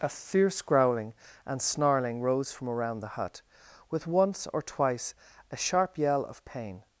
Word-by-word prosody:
A 145 - +1
fierce 190 +4 +1
growling 125 -6 +3 0.3
and 135 -2 -5
snarling 135 -5 +2
rose 130 +2 0
from 130 - -9
around 115 -2 -3
the 105 - -9
hut, - - -7 0.5
with 160 +1 -4
once 190 +3 +2
or - - -3
twice 130 -4 -1 0.4
a - - -8
sharp 185 0 +1
yell 145 -3 +1
of - - -16
pain. 110 -9 -11
135 Hz, 165 wpm, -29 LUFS, 120-160 Hz, 0.5 s, growling